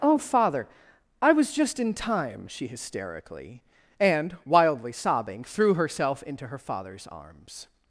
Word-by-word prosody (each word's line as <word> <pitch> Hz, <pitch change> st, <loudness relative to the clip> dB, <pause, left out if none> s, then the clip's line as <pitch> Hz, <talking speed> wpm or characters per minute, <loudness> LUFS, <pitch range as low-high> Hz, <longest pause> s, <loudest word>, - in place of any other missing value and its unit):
"Oh, 300 Hz, +2 st, +5 dB
father, 260 Hz, -5 st, +1 dB, 0.5 s
I -, -, +8 dB
was 305 Hz, -3 st, +3 dB
just 295 Hz, -4 st, 0 dB
in 225 Hz, -3 st, -1 dB
time!" 215 Hz, +1 st, -4 dB
she -, -, -9 dB
hysterically, 120 Hz, +1 st, -11 dB, 0.4 s
and, 180 Hz, -3 st, +3 dB
wildly 155 Hz, -7 st, +4 dB
sobbing, 115 Hz, -2 st, -3 dB
threw 210 Hz, +7 st, +2 dB
herself 140 Hz, -5 st, -2 dB
into 140 Hz, -2 st, -11 dB
her 140 Hz, -, -11 dB
father's 95 Hz, -5 st, -10 dB
arms. 80 Hz, -2 st, -17 dB
160 Hz, 135 wpm, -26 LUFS, -, 0.5 s, I